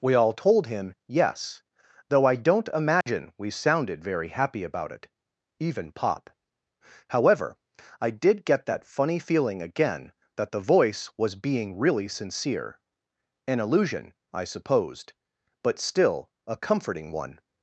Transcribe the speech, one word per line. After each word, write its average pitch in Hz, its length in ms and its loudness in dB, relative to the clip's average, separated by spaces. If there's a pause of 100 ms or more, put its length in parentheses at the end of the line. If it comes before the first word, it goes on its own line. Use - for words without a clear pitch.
We 131 120 4
all 113 180 6
told 202 320 4
him 101 300 -6 (100)
"Yes," - 560 -2 (480)
though 135 160 6
I 131 100 6
don't 170 340 2
imagine 151 680 0
we 104 140 -6
sounded 120 520 0
very 85 260 -4
happy 123 340 -2
about 85 280 -6
it, - 180 -18 (500)
even 98 320 -6
Pop. 87 400 -4 (800)
However 131 480 2 (440)
I 117 80 0
did 175 340 2
get 139 220 2
that - 180 -4
funny 160 360 -2
feeling 135 440 -2
again 85 520 -4 (240)
that 104 160 -4
the 107 80 -4
voice 123 560 2
was 107 180 0
being 107 420 -4
really 113 300 0
sincere 92 720 -6 (680)
an 131 140 -2
illusion, 113 540 -2 (200)
I 90 120 -6
supposed, 90 680 -2 (480)
but 117 180 -2
still 95 500 0 (160)
a 113 80 -6
comforting 87 560 -4
one. 69 300 -8 (220)